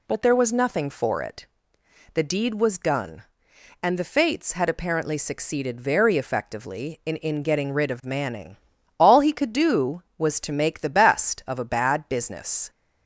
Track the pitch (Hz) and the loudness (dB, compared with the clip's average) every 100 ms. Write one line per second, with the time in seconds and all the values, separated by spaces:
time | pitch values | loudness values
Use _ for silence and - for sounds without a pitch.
0 | - 220 240 247 240 240 247 180 143 - | -4 0 4 4 4 2 0 0 -4 -2
1 | 113 85 58 - - _ _ _ _ _ | -2 -2 -4 -10 -20 _ _ _ _ _
2 | - - 147 190 233 214 226 180 160 135 | -6 -4 -2 -2 -2 0 0 0 0 0
3 | 85 80 - _ _ _ - - 175 180 | -2 -12 -20 _ _ _ -20 -6 -2 -2
4 | 175 285 330 202 - 180 170 160 175 165 | 0 0 0 -2 -6 -2 -2 -2 -2 -2
5 | 156 151 - - - 147 131 120 131 160 | -2 -4 -4 -6 -6 -4 -6 -6 -2 2
6 | 226 165 - 113 - 107 - 95 143 156 | 4 2 0 -4 -4 -12 -10 -10 -10 -8
7 | - 160 156 151 143 147 139 139 147 - | -8 -6 -4 -4 0 0 0 0 -2 -2
8 | 127 135 139 110 82 98 _ _ _ _ | -4 -4 -4 -6 -12 -20 _ _ _ _
9 | 170 254 294 294 262 233 330 208 131 175 | 8 8 6 0 -4 0 2 2 0 -4
10 | _ _ 156 - - 147 156 - 147 170 | _ _ -2 -2 -4 0 0 -2 0 6
11 | 214 - - - - 127 120 117 127 151 | 6 4 -4 -6 -6 -6 -2 0 2 0
12 | - 127 - 92 - - - _ _ _ | -2 -4 -4 -8 -8 -8 -8 _ _ _